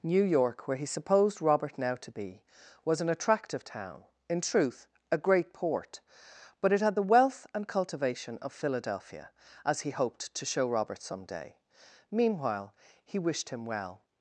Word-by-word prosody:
New 180 Hz, +4 st, +4 dB
York, 130 Hz, -, +2 dB
where 135 Hz, -1 st, -1 dB
he 145 Hz, -, -6 dB
supposed 195 Hz, +7 st, +3 dB
Robert 150 Hz, -1 st, +3 dB
now 125 Hz, -1 st, -1 dB
to 120 Hz, -1 st, -15 dB
be, 100 Hz, -5 st, -10 dB, 0.4 s
was 160 Hz, +1 st, +1 dB
an 170 Hz, -, 0 dB
attractive 220 Hz, +7 st, +1 dB
town, -, -, -11 dB, 0.3 s
in 170 Hz, +1 st, 0 dB
truth, 135 Hz, -7 st, +1 dB, 0.2 s
a 165 Hz, -, +4 dB
great 180 Hz, +1 st, +3 dB
port, -, -, -3 dB, 0.6 s
but 195 Hz, 0 st, +4 dB
it 200 Hz, -, +4 dB
had 215 Hz, -2 st, +3 dB
the 205 Hz, -, +2 dB
wealth 255 Hz, +5 st, +6 dB
and 210 Hz, 0 st, -4 dB
cultivation 140 Hz, -, -2 dB
of 140 Hz, 0 st, -8 dB
Philadelphia, 125 Hz, -, -5 dB, 0.3 s
as -, -, +1 dB
he -, -, -4 dB
hoped -, -, -3 dB
to -, -, -4 dB
show 130 Hz, -2 st, +1 dB
Robert 110 Hz, -3 st, -2 dB
some 95 Hz, 0 st, -9 dB
day. -, -, -11 dB, 0.6 s
Meanwhile 175 Hz, -, 0 dB, 0.3 s
he -, -, -6 dB
wished 170 Hz, -4 st, -1 dB
him 120 Hz, -3 st, -8 dB
well. 100 Hz, -5 st, -6 dB
155 Hz, 170 wpm, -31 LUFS, 120-195 Hz, 0.6 s, wealth